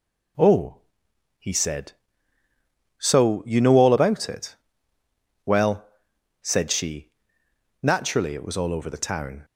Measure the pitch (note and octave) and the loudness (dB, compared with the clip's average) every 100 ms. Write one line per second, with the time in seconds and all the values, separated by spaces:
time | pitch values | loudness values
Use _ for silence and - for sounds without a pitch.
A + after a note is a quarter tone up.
0 | _ _ _ - F3+ C#3+ - - _ _ | _ _ _ 2 4 4 0 -16 _ _
1 | _ _ _ _ - F#2 - D2 C#2 _ | _ _ _ _ -6 -4 -4 -6 -10 _
2 | _ _ _ _ _ _ _ _ _ _ | _ _ _ _ _ _ _ _ _ _
3 | - C#3 A#2+ G#2+ A#2 A#2 B2+ C3 B2+ A#2+ | 2 4 4 0 -2 2 6 6 6 4
4 | F3 A3 - - - _ _ _ _ _ | 2 0 -8 -12 -16 _ _ _ _ _
5 | _ _ _ _ - G2+ G#2+ G2+ _ _ | _ _ _ _ 0 2 2 -2 _ _
6 | _ _ _ _ - G2 D#2+ - E2 D2+ | _ _ _ _ -4 -2 -2 -4 -6 -10
7 | _ _ _ _ _ _ _ _ C#3 F3+ | _ _ _ _ _ _ _ _ -2 -2
8 | - B2+ E2 D2 F#2 F#2 F2 E2+ D2+ - | -2 -4 -4 -8 -8 -6 -4 -4 -8 -10
9 | - F2+ C#2 C#2 - | -8 -8 -8 -14 -20